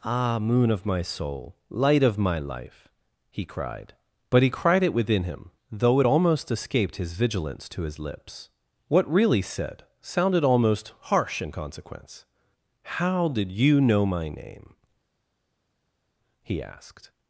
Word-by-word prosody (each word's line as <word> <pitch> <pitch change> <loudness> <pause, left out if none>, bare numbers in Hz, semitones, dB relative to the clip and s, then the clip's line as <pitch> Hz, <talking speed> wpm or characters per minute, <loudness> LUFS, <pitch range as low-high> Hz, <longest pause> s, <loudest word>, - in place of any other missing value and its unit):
"Ah, 120 0 -1
moon 120 +2 +3
of 105 -2 -3
my 95 -4 -1
soul! 70 -6 -7
light 140 +5 +3
of 120 -5 +3
my 90 -6 0
life!" 70 -4 -11 0.4
he - - -7
cried, - - -9 0.4
but 125 +1 +6
he 130 - +6
cried 175 +8 +3
it 180 - +2
within 110 -5 +1
him, 90 +1 -10 0.2
though 120 +5 +3
it 130 - +5
almost 155 +2 +3
escaped 110 -3 -2
his 85 -3 -6
vigilance 95 - -3
to - - -8
his 75 -1 -8
lips. 75 -1 -12 0.4
What 175 0 +3
really 195 - +4
said 95 - -8 0.2
sounded 175 -3 +1
almost 110 -4 +2
harsh - - 0
in - - -7
consequence. - - -13 0.6
"How 175 0 -1
did 105 -9 -3
you 140 +8 +4
know 105 -6 +4
my 85 -5 -3
name?" 75 - -15 1.7
he - - -5
asked. - - -18
115 Hz, 145 wpm, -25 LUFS, 90-140 Hz, 1.7 s, but